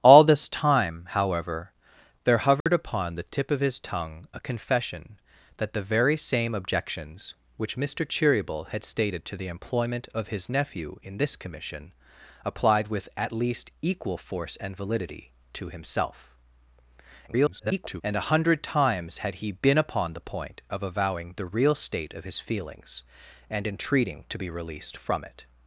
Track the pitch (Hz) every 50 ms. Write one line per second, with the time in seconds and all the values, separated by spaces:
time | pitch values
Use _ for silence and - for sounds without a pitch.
0 | - 127 135 151 156 156 151 143 - - - - - 147 143 127 101 85 82 82
1 | 85 87 - 104 101 98 90 85 82 87 82 80 87 - _ _ _ _ - -
2 | - _ _ _ _ 123 120 110 - 139 139 139 - 160 175 165 - - - 101
3 | 90 85 85 80 85 _ - - 135 - 151 127 139 135 123 - - - - 90
4 | 82 80 78 80 92 - - - - - 123 113 - - 131 123 - - - 80
5 | - - 104 _ _ _ _ - _ _ _ - 107 104 - 110 101 101 113 113
6 | 123 139 156 156 - - - 120 117 117 113 101 92 - - 87 - - - 90
7 | 78 76 80 92 - - - _ _ _ _ - 110 - - 123 139 - - -
8 | 165 - - - 156 147 131 107 87 - 80 78 80 - - 107 - - - -
9 | 110 104 90 85 - - 104 92 95 92 85 87 - - - 120 117 120 120 123
10 | - - - 113 104 - 110 98 - - 127 135 143 - - 92 78 - - -
11 | - 95 98 104 143 - - - - 95 80 76 - - 80 76 73 85 _ _
12 | _ - - - - - - - - 104 - - - 110 107 107 104 104 110 98
13 | - - _ - 107 - 113 110 120 120 117 - - - _ _ - 170 185 -
14 | - 101 90 85 - - 95 90 85 80 - - - 98 95 92 98 98 113 110
15 | 92 - - 80 - _ _ _ _ _ - - 95 80 - 82 82 - - 110
16 | 85 - - - - - _ _ _ _ _ _ _ _ _ _ _ _ _ -
17 | _ - - - - - - 123 143 160 - - - 185 185 185 - - - 110
18 | - 107 104 101 - - 151 160 156 165 165 156 - - - 151 139 127 107 90
19 | 85 82 - - - 101 87 - 110 107 95 - - 135 139 156 151 - - 107
20 | 90 82 80 - _ - - 87 76 - - - _ _ 98 98 98 95 87 101
21 | 98 98 92 85 85 90 90 - 98 87 92 113 131 147 147 - - - - 87
22 | 80 73 - 90 - 95 - - - - 113 101 87 76 - - - - - -
23 | - - - - - - - - - - 110 104 101 107 101 - - - 143 135
24 | 120 95 76 78 - _ - 92 92 87 82 85 82 82 78 76 - - - -
25 | - - 98 80 73 - _ - - _ _ _ _